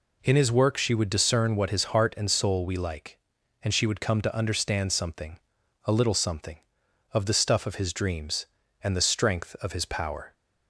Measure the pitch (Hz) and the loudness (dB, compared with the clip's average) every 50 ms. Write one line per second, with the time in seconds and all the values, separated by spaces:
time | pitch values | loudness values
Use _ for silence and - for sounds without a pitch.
0 | _ _ _ _ - - 135 147 139 117 117 127 131 139 - - - - 120 110 | _ _ _ _ 2 4 4 4 4 4 4 4 4 4 2 0 0 0 2 2
1 | 110 95 107 101 - - - 117 113 113 110 104 101 92 104 90 - - - 113 | 2 0 2 0 2 2 2 2 2 2 2 0 0 0 0 -2 -2 2 2 2
2 | 113 113 - - 104 98 - - - 101 95 92 90 90 92 90 90 85 80 73 | 2 2 0 -4 -2 -2 0 0 2 2 2 0 0 -2 -2 -4 -4 -6 -6 -10
3 | _ - - _ _ _ _ _ _ _ _ _ - 107 - - 120 107 107 - | _ -20 -20 _ _ _ _ _ _ _ _ _ -4 -2 0 2 0 0 0 -2
4 | - - 113 107 98 - - 113 113 110 104 - - - 107 101 98 95 - - | 0 0 0 2 0 0 -2 0 -2 0 -2 -2 0 0 0 0 0 0 -2 -2
5 | 92 85 - - 82 78 85 - _ _ _ _ _ _ _ _ _ - 107 110 | -2 -4 -6 -8 -12 -12 -12 -18 _ _ _ _ _ _ _ _ _ 0 2 4
6 | 120 117 98 - - 101 82 76 - 80 80 - _ _ _ _ _ _ _ _ | 2 2 2 0 -2 -2 -4 -6 -8 -12 -14 -14 _ _ _ _ _ _ _ _
7 | _ _ - 113 98 104 107 - - - 120 104 - 104 - - 98 87 - - | _ _ -4 -2 0 0 0 0 2 2 2 0 0 -4 -6 -4 -4 -4 -2 -2
8 | 104 95 87 80 76 76 - - - _ _ _ _ _ _ _ - 101 92 90 | -2 -2 -2 -4 -6 -6 -6 -8 -8 _ _ _ _ _ _ _ -4 -2 0 2
9 | - - - - - 110 92 87 - - - - - 92 - 90 - _ - - | 2 0 2 2 2 2 2 0 -4 -10 -12 -8 -8 -6 -4 -6 -6 _ -4 -6
10 | 85 76 73 - - - _ _ _ _ _ _ _ | -4 -6 -6 -8 -12 -16 _ _ _ _ _ _ _